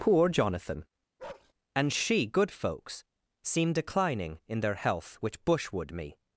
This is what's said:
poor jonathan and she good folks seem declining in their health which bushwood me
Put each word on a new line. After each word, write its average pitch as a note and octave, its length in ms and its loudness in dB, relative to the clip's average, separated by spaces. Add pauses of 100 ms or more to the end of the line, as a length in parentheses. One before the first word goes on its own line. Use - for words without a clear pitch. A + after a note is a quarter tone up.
poor F3+ 280 6
jonathan F2+ 560 0 (880)
and C#3 160 2
she F#3+ 360 0
good F#3 240 0
folks - 520 -6 (380)
seem E3 320 0
declining C#3+ 640 -2 (100)
in A2 140 -2
their G#2 140 0
health G2 440 -2
which - 260 -4
bushwood F#2 460 0
me E2 260 -8 (200)